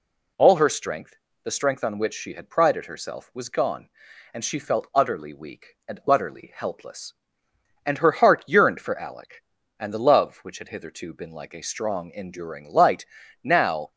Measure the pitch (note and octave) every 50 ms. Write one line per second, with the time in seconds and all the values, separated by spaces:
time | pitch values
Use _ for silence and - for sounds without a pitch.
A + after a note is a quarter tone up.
0 | _ _ _ _ _ _ _ - B2+ F3 G3 D#3 D#3 C3 - - - F#2+ D#2 E2
1 | - _ _ _ _ _ _ _ _ A2+ - - - C#3 C3 - - A2+ G#2 G2+
2 | A2 G#2+ - - - G2+ D#2 D#2+ - _ - - E3 D#3 A#2+ F2 - - D#2+ -
3 | - - A#1 - - _ _ B2 A#2+ - - E3 C#3+ A2+ D2+ C2 - _ _ _
4 | - - - - - _ - A#2+ A2 - - C#3+ - - B2+ A2+ - _ - C#3
5 | C3 B2 G#2+ D#2+ D2+ D2+ D2 C#2 D#2 D2 B1 _ - - _ _ _ - G#2+ -
6 | _ - C#3 C3 F#2+ D#2 C2 A#1 - - _ - A#2 G2 - - - - - -
7 | - - _ _ _ _ _ _ _ _ _ _ _ _ _ _ _ C#3+ C#3+ -
8 | E3 D#3+ - - A#3+ G#3 E3+ - - - D3 G#3 F#3 B2+ F2 - - - G2+ D2+
9 | E2 C#2+ A#1+ A#1+ - _ - - _ _ _ _ _ _ _ _ A2 G#2 G#2 A2
10 | A#2 D3 C#3 A2 F2 D#2+ - - _ F#2 - - F2 - - F#2+ - D#2 _ -
11 | F#2+ E2 D2+ D2+ E2+ E2 D#2+ D#2 C#2+ - - E2 - - - - A2 G#2+ G2+ F2+
12 | E2+ F2 - G2+ F#2+ F2+ F2 F2 E2+ E2 D#2 D2 D2 D2 F2+ D3+ F3 C3+ F#2+ -
13 | - _ - - - - _ _ _ C3 E3+ E3+ B2+ F#2+ D#2+ D#2 D2+ - _